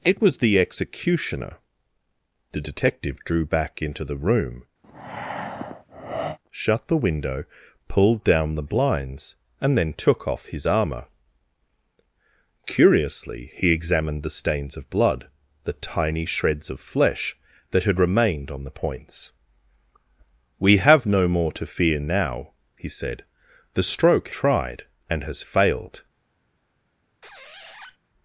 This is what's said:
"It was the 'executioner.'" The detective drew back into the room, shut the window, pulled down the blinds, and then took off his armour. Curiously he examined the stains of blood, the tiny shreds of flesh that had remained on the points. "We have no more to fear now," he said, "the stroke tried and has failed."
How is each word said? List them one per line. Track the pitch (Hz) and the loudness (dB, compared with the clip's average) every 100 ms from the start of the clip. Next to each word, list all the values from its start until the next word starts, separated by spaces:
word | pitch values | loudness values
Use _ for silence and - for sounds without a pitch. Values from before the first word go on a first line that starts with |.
"It | 165 196 | 2 4
was | 202 - | 2 4
the | 117 98 | 4 6
'executioner.'" | 90 - - - - 175 - 71 50 - _ _ _ _ _ _ _ _ _ | 4 0 -8 -4 0 0 -2 -6 -8 -12 _ _ _ _ _ _ _ _ _
The | 80 | -8
detective | 71 - 127 - 76 69 | -8 -2 -2 0 -8 -8
drew | - 85 | -2 -2
back | 78 82 76 - | 0 -2 -2 -6
into | 76 71 | -8 -6
the | 71 71 | -8 -4
room, | 80 117 67 60 - _ - - - - - - - - - - _ - - - - - _ | 0 0 -2 -10 -20 _ -20 -20 -16 -14 -10 -10 -10 -12 -14 -14 _ -20 -10 -8 -8 -10 _
shut | - - 110 - | -6 -2 -2 0
the | 165 | 0
window, | 107 78 69 67 - - - _ _ | 0 -2 -4 -6 -10 -18 -20 _ _
pulled | - 101 113 | 2 4 4
down | - 82 80 | 2 2 2
the | 78 73 | -2 -2
blinds, | 117 139 80 65 67 - - _ _ | 0 0 0 -4 -10 -12 -14 _ _
and | 143 127 | 0 2
then | 80 | 0
took | - - - - | 0 0 2 -2
off | 64 - | -6 -6
his | 76 82 | -4 0
armour. | 104 92 60 - _ _ _ _ _ _ _ _ _ _ _ _ _ _ _ - | 0 0 -4 -12 _ _ _ _ _ _ _ _ _ _ _ _ _ _ _ -6
Curiously | - 180 117 71 - - 58 60 | 4 6 6 0 -4 -8 -12 -12
he | - 90 | -2 0
examined | 80 82 85 78 76 | 2 2 0 0 -4
the | 71 - | -4 -2
stains | - 76 71 - | -2 -4 -6 -10
of | - | -6
blood, | 95 113 65 - _ _ _ | 0 0 0 -10 _ _ _
the | - | -10
tiny | - - - 78 80 80 | -8 -6 -2 0 -2 -4
shreds | - 82 76 - | 0 0 -2 -6
of | 69 | -10
flesh | - 135 127 - - - _ _ _ | -6 0 2 0 -10 -10 _ _ _
that | 92 | 0
had | 98 90 | 2 2
remained | 90 101 113 76 71 | 4 4 2 0 -6
on | 69 | -8
the | 69 | -10
points. | - 80 65 - - - _ _ _ _ _ _ _ _ _ _ _ _ _ | -6 -6 -6 -10 -12 -12 _ _ _ _ _ _ _ _ _ _ _ _ _
"We | 98 101 | 6 6
have | 120 151 107 | 8 6 6
no | 98 90 | 4 4
more | 87 82 | 2 0
to | - 80 | -4 -8
fear | - 82 76 | 2 2 2
now," | 73 95 78 62 - _ _ _ | 0 0 0 -4 -10 _ _ _
he | 73 | -6
said, | - 64 60 _ _ _ - _ | -4 -4 -8 _ _ _ -20 _
"the | - | -2
stroke | - - 165 131 - | 0 4 4 4 0
tried | - 143 113 62 60 - _ _ | -2 2 2 -2 -10 -18 _ _
and | 82 | -4
has | 76 73 | -2 -6
failed." | - 98 98 65 50 - _ _ _ _ _ _ _ _ _ _ _ _ - 784 539 762 - - 1077 _ _ _ | 0 2 4 2 -6 -18 _ _ _ _ _ _ _ _ _ _ _ _ -20 -20 -20 -18 -18 -18 -18 _ _ _